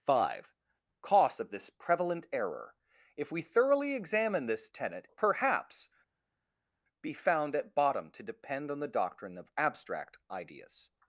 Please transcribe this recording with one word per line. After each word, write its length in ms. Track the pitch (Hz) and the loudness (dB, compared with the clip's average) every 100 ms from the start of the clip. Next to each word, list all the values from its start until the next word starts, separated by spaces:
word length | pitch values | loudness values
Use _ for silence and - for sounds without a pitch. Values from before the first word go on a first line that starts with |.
Five, 460 | - 127 85 50 - _ _ _ _ _ | 4 4 4 -2 -12 _ _ _ _ _
CAUSE 360 | - 202 139 - | 4 6 6 2
OF 120 | 107 | -8
THIS 180 | - - | -8 -10
PREVALENT 560 | _ - 170 175 170 - | _ 0 2 2 -2 -4
ERROR. 400 | 131 98 65 - _ _ _ _ | -2 -2 -4 -12 _ _ _ _
If 160 | - 147 | -10 -6
we 120 | 165 | -6
thoroughly 500 | 165 226 269 285 285 | 2 4 4 4 2
examine 540 | 269 180 214 220 185 117 | -4 -2 0 0 0 0
this 200 | 110 - | -2 -4
tenet 400 | - 110 87 - | -6 -6 -6 -14
perhaps, 840 | - 214 - 262 160 - - - _ _ _ _ _ _ _ _ _ _ _ | 0 2 4 2 2 -4 -16 -16 _ _ _ _ _ _ _ _ _ _ _
be 120 | 180 | -10
found 420 | 143 185 160 151 | -2 2 2 0
at 180 | 147 - | -2 -2
bottom 380 | - 143 113 80 | 2 2 2 -6
to 120 | - | -12
depend 460 | 107 - - 139 147 | -12 -12 -8 -6 -4
on 120 | 143 | -6
the 80 | 143 | -2
doctrine 480 | 113 90 - 101 90 | 0 0 -4 -12 -12
of 160 | 82 - | -10 -2
ABSTRACT 600 | 147 - - 82 71 - _ | -2 -2 -8 -8 -8 -18 _
IDEAS. 640 | 95 80 71 50 - - _ | -10 -10 -16 -16 -16 -18 _